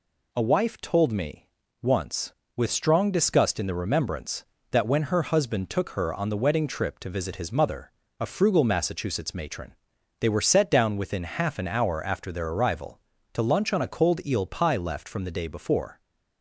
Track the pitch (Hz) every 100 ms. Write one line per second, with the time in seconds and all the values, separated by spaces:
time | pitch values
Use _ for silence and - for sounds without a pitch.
0 | _ _ _ - 110 160 226 - - 170
1 | 151 107 78 - _ _ _ _ 117 120
2 | 71 - - _ _ - 117 - 156 165
3 | 202 175 - 143 107 - 95 90 90 147
4 | 113 73 60 - _ _ _ 120 110 143
5 | 147 180 147 160 127 107 92 - 175 -
6 | 82 80 104 104 131 156 151 - 90 -
7 | 95 92 90 92 85 120 139 69 - _
8 | _ _ 113 - 208 180 123 90 - -
9 | 98 - 80 90 76 - 67 _ _ _
10 | _ _ 117 107 - 196 202 135 110 101
11 | 98 95 85 - 170 - 92 110 107 80
12 | 87 92 - 87 82 85 117 82 - -
13 | _ _ _ - 113 170 214 185 127 -
14 | 170 170 - 120 92 - 170 117 85 76
15 | - 104 92 90 82 80 - 120 65 -
16 | _ _ _ _